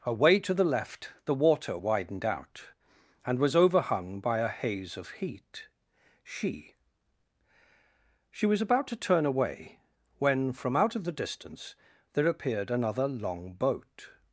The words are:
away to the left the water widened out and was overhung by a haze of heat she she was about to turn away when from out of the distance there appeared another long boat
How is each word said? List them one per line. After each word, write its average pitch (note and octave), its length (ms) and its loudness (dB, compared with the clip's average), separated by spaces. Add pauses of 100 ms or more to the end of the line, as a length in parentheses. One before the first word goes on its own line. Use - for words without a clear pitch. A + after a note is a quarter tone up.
away C#3 360 6
to F#3+ 160 -2
the F#3 80 4
left - 460 -2 (160)
the C#3+ 100 0
water C#3 420 2
widened F#2+ 500 -2
out F#2 420 -6 (600)
and B2+ 140 -2
was C#3+ 160 2
overhung B2 640 2
by A2+ 180 0
a A2+ 100 0
haze G2 480 -6
of - 220 -14
heat - 480 -10 (560)
she - 520 -6 (1600)
she - 160 0
was G#3 160 2
about B3 260 2
to A#3 80 -6
turn E3 300 2
away C3 540 -2 (380)
when C3 340 2
from B2+ 240 -2
out G#3+ 180 2
of - 80 -6
the E3 100 -4
distance - 640 -10 (380)
there D3 160 2
appeared A#2 420 -2
another A#2+ 380 0
long F#2 460 -6
boat - 560 -2 (220)